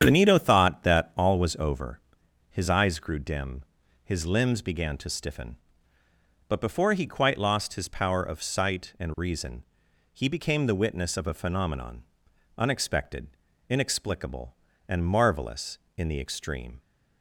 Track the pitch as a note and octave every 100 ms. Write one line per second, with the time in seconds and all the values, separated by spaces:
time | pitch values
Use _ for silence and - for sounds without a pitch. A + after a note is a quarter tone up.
0 | G2+ D3+ G3+ F3+ - G2+ F2+ - F2+ E2
1 | - - F#2 F#2+ F2 - D2+ C2 B1+ -
2 | _ _ _ _ _ - F#2 F#2 G2+ E2+
3 | - D2+ C#2 D2+ C2+ C2 - _ _ _
4 | - F#2 D#2+ G#2 B2+ A#2 F#2+ E2 D#2+ C#2
5 | - - D#2+ - A#1 A#1+ _ _ _ _
6 | _ _ _ _ _ G#2 A2+ - G3+ G3
7 | D3 - C3+ C#3 G2+ G#2 - - - -
8 | F#2+ F#2 F2+ E2 - - F#2+ F#2 - -
9 | E2+ D#2 F2+ D#2+ C#2 A#1+ - _ _ _
10 | _ - C3 E3+ - D3+ C3+ F#2+ A2 F2
11 | E2+ - E2 D2+ F2+ F#2 F2+ C#2 A#1+ A#1
12 | - _ _ _ _ - A#2+ C3 - D2+
13 | - C2 B1+ _ _ _ _ C3 C3 -
14 | G#2 F2+ C#2 B1+ A#1+ _ _ _ - F2+
15 | E2+ G#2 A#2+ D2+ A#1 A1+ - - _ -
16 | D#2+ D2 C2 - - C#2 A#1+ A#1+ _ _
17 | _ _